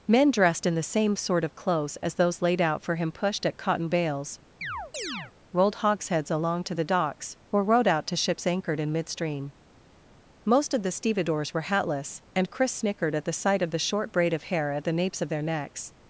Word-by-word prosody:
Men 265 Hz, +6 st, +7 dB
dressed 180 Hz, -8 st, +4 dB
in 175 Hz, -2 st, +2 dB
the 165 Hz, -, 0 dB
same 210 Hz, +4 st, +2 dB
sort 180 Hz, -3 st, +1 dB
of 160 Hz, -, -3 dB
clothes 155 Hz, -5 st, -1 dB
as 170 Hz, -, -4 dB
those 175 Hz, -1 st, +2 dB
laid 175 Hz, +1 st, +3 dB
out 155 Hz, -3 st, +2 dB
for 170 Hz, -, -2 dB
him 165 Hz, -1 st, -2 dB
pushed 200 Hz, +5 st, -2 dB
at -, -, 0 dB
cotton 175 Hz, -4 st, -1 dB
bales, 155 Hz, -4 st, -1 dB, 1.1 s
rolled 190 Hz, +3 st, +3 dB
hogsheads 190 Hz, -7 st, 0 dB
along 165 Hz, +2 st, 0 dB
to 180 Hz, -, -5 dB
the 165 Hz, -1 st, -1 dB
docks, 180 Hz, +3 st, -1 dB
or 205 Hz, -1 st, +3 dB
rowed 230 Hz, +1 st, +5 dB
out 155 Hz, -5 st, +2 dB
to 175 Hz, -, -2 dB
ships 175 Hz, +2 st, 0 dB
anchored 175 Hz, -3 st, 0 dB
in 150 Hz, 0 st, -2 dB
midstream. 155 Hz, -3 st, -4 dB, 0.9 s
Most 265 Hz, +6 st, +4 dB
of 260 Hz, -, +1 dB
the 190 Hz, -1 st, -2 dB
stevedores 175 Hz, -, -1 dB
were 160 Hz, -2 st, -3 dB
hatless, 160 Hz, -8 st, -1 dB
and 185 Hz, 0 st, +1 dB
Chris 260 Hz, -1 st, +1 dB
snickered 200 Hz, -8 st, -1 dB
at 150 Hz, -1 st, -1 dB
the 170 Hz, -, -2 dB
sight 195 Hz, +3 st, +1 dB
of 175 Hz, -, 0 dB
the 165 Hz, -, -2 dB
short 210 Hz, +6 st, 0 dB
braid 170 Hz, -1 st, +3 dB
of 160 Hz, -3 st, -2 dB
hair 155 Hz, -6 st, -1 dB
at 145 Hz, 0 st, -4 dB
the 170 Hz, -, 0 dB
napes 180 Hz, +2 st, -1 dB
of 170 Hz, -, -2 dB
their 155 Hz, -1 st, -3 dB
necks. 155 Hz, -2 st, -5 dB
175 Hz, 210 wpm, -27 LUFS, 160-195 Hz, 1.1 s, Men